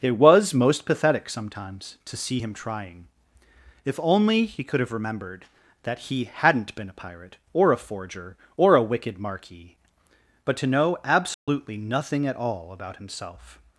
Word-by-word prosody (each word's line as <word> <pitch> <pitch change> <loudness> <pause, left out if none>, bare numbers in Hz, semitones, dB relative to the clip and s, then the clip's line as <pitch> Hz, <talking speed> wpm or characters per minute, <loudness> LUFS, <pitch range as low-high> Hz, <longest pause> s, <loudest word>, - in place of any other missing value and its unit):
It 125 -3 0
was 175 +6 +8
most 135 +3 +2
pathetic 155 -1 +1
sometimes 105 -4 -11
to - - -11
see 130 0 -3
him 115 -3 -7
trying. 100 -6 -11 0.8
If 135 - -5
only 210 +6 +4
he 210 -10 -9
could 145 +1 -2
have 125 -2 -3
remembered 105 -5 -8 0.4
that 120 0 -6
he 125 0 -6
hadn't 105 -5 +2
been 105 -3 -12
a 95 - -18
pirate, 90 -1 -17 0.2
or - - +5
a - - +1
forger, 95 -2 -13 0.2
or 190 +3 +7
a - - +5
wicked 115 -2 -5
Marquis! 90 -4 -12 0.7
But 135 - 0
to 140 - -3
know 150 +7 +2
absolutely 145 - -1
nothing 135 +7 -3
at 130 - -3
all 100 -8 -6
about 95 -1 -13
himself! 100 -1 -14
115 Hz, 160 wpm, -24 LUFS, 95-140 Hz, 0.8 s, was